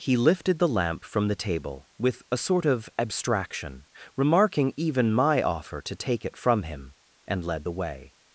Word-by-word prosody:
He 130 Hz, -2 st, +2 dB
lifted 165 Hz, +7 st, +3 dB
the 175 Hz, -, +4 dB
lamp 85 Hz, -, -1 dB
from 105 Hz, -1 st, -1 dB
the 105 Hz, -, 0 dB
table 75 Hz, -, -5 dB
with 125 Hz, +2 st, -1 dB
a 125 Hz, -, 0 dB
sort 180 Hz, +5 st, +2 dB
of 125 Hz, -6 st, +1 dB
abstraction, 75 Hz, -, -2 dB, 0.3 s
remarking 150 Hz, -1 st, +4 dB
even 130 Hz, -8 st, +1 dB
my 145 Hz, +7 st, +4 dB
offer -, -, -4 dB
to -, -, -7 dB
take 120 Hz, -2 st, -3 dB
it -, -, -6 dB
from 120 Hz, -4 st, +2 dB
him, 70 Hz, -5 st, -12 dB, 0.3 s
and 95 Hz, -2 st, -3 dB
led 80 Hz, -3 st, -5 dB
the 90 Hz, -, -4 dB
way. 80 Hz, -7 st, -8 dB
115 Hz, 180 wpm, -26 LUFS, -, 0.3 s, the